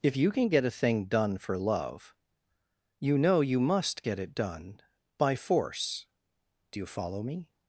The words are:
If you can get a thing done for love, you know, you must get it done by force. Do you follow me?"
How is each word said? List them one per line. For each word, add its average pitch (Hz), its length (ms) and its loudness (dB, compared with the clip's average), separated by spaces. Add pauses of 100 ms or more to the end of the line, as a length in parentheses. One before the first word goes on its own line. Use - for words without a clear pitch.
If 135 140 2
you 156 140 4
can 247 180 2
get 143 160 4
a 123 60 0
thing 113 340 2
done 104 320 0
for 95 220 -4
love, 87 560 -2 (840)
you 143 200 2
know, 170 220 4
you 127 180 2
must 165 440 0
get 101 160 -2
it 95 160 -8
done 95 480 -6 (360)
by 135 180 2
force. - 720 -2 (640)
Do 104 100 -8
you 98 80 -4
follow 98 380 -6
me?" 160 300 -8 (160)